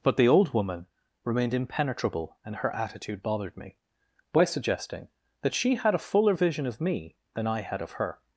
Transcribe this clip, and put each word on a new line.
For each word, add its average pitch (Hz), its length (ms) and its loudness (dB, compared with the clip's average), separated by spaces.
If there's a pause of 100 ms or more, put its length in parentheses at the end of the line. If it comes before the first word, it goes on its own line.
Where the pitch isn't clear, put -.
But 131 140 2
the 123 100 6
old 151 260 6
woman 92 340 -2 (360)
remained 120 300 0
impenetrable 127 880 -2
and 107 140 -10
her 113 180 -2
attitude 107 460 -6
bothered 104 340 -4
me - 200 -14 (580)
by 170 120 6
suggesting - 640 -4 (320)
that - 120 0
she 254 220 0
had 214 180 2
a 180 60 0
fuller 208 340 4
vision 165 340 0
of 120 140 -4
me 123 360 -4 (180)
than 113 140 -2
I 113 140 -2
had 98 200 -6
of 85 120 -8
her. 95 260 -4 (160)